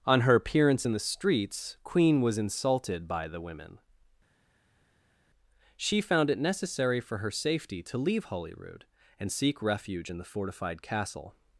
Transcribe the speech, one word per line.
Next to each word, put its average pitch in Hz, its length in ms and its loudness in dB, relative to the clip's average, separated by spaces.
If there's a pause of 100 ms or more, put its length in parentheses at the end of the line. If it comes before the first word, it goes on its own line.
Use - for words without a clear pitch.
On 131 160 6
her 123 140 8
appearance 143 520 4
in 117 80 2
the 107 60 -2
streets, - 840 -2
Queen 160 380 4
was 113 160 2
insulted 104 680 -2
by 82 200 -4
the 82 140 -8
women. 82 380 -12 (2000)
She - 260 0
found 160 280 2
it 135 80 2
necessary 135 640 -2
for 107 180 -8
her 101 120 -4
safety 151 520 -4
to - 140 -8
leave 185 280 -2
Holyrood 80 600 -10 (340)
and 101 140 -6
seek 139 300 -2
refuge 104 500 -4
in 87 80 -8
the 87 60 -10
fortified 92 580 -8
castle. 101 540 -6 (240)